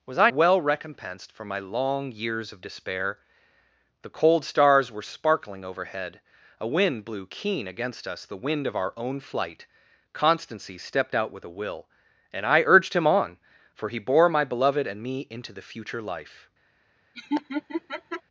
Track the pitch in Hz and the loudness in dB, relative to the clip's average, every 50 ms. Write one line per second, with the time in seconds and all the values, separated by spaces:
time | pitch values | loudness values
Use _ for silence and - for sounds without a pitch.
0 | _ - 127 147 202 233 175 143 160 175 190 185 147 147 147 151 - 160 139 - | _ -6 2 4 4 4 6 6 6 6 6 4 4 0 -2 -2 -4 -14 -14 -12
1 | - 95 90 95 - - _ - 107 104 98 98 98 95 101 123 135 135 139 139 | -12 -12 -12 -12 -16 -20 _ -14 -8 -6 -6 -6 -6 -4 -2 -2 0 0 -2 -2
2 | 139 135 113 104 110 117 113 113 110 104 104 92 90 - - - _ 95 92 92 | -4 -6 -8 -6 -4 -4 -4 -4 -6 -8 -12 -14 -14 -14 -14 -10 _ -6 -4 -2
3 | 95 98 101 _ _ _ _ _ _ _ _ _ _ _ _ _ _ _ _ _ | -2 -4 -4 _ _ _ _ _ _ _ _ _ _ _ _ _ _ _ _ _
4 | - - - - - 160 165 165 143 - - 156 143 143 139 139 131 120 113 104 | -16 -16 -4 2 4 4 4 4 0 -2 4 6 6 8 8 6 4 2 -8 -12
5 | 101 - - - - 156 156 156 - 104 98 95 95 92 92 92 90 - - 95 | -12 -12 -16 -2 2 2 2 2 0 -12 -12 -10 -10 -10 -8 -10 -10 -8 -8 -8
6 | 92 87 87 - _ _ _ _ _ - _ _ 110 113 135 175 202 180 135 110 | -8 -8 -10 -14 _ _ _ _ _ -20 _ _ -6 -2 2 2 2 2 0 -4
7 | 101 117 110 98 95 _ - - - 202 202 151 104 92 92 101 117 127 117 - | -6 -8 -8 -8 -8 _ -14 -8 -4 -4 -4 -4 -6 -8 -6 -6 -6 -6 -6 -8
8 | - 98 87 - - _ 104 95 107 143 160 147 139 123 101 101 92 95 - 113 | -10 -10 -10 -10 -10 _ -12 -8 -4 -4 -2 -2 -2 -2 -2 -2 -4 -4 -4 -6
9 | 117 127 135 143 - - - 120 92 85 85 - - _ _ _ _ _ _ _ | -6 -6 -6 -6 -8 -6 -4 -4 -4 -4 -6 -16 -20 _ _ _ _ _ _ _
10 | _ _ - - 151 156 165 160 - _ 117 101 - - 92 85 - - - 139 | _ _ -4 2 4 4 4 2 -2 _ -14 -14 -12 -14 -14 -14 -14 -2 -2 -2
11 | 131 - - 117 110 - - 98 - 90 85 95 104 101 87 80 - _ _ _ | 0 2 0 0 0 -2 -6 -12 -12 -12 -8 -6 -6 -6 -6 -10 -12 _ _ _
12 | _ _ _ _ _ _ - 95 101 117 143 165 - 143 175 190 180 - - 180 | _ _ _ _ _ _ -8 -4 2 4 4 4 6 8 6 6 6 4 0 2
13 | 160 151 170 202 123 87 90 _ _ _ _ _ _ _ _ - 110 104 117 113 | 4 6 4 4 2 0 -6 _ _ _ _ _ _ _ _ -8 -6 -6 -6 -6
14 | 101 120 135 156 170 175 165 151 147 127 123 120 127 139 135 147 139 110 101 104 | -2 4 6 6 6 6 6 2 0 0 0 2 2 2 2 2 -2 -2 -6 -8
15 | 113 127 131 131 - _ 113 110 - - 101 95 - - - 113 107 - - 117 | -8 -6 -6 -6 -8 _ -12 -12 -12 -12 -14 -14 -16 -12 -12 -12 -10 -8 -8 -8
16 | 110 98 87 80 76 - - - - _ _ _ _ _ _ _ _ _ _ _ | -6 -6 -8 -8 -10 -14 -20 -20 -20 _ _ _ _ _ _ _ _ _ _ _
17 | _ _ _ 247 - _ 285 302 - _ 262 302 - _ 285 330 _ _ 269 349 | _ _ _ -20 -4 _ -2 -2 -2 _ -8 -8 -8 _ -8 -8 _ _ -12 -12
18 | _ _ 339 359 _ _ | _ _ -10 -10 _ _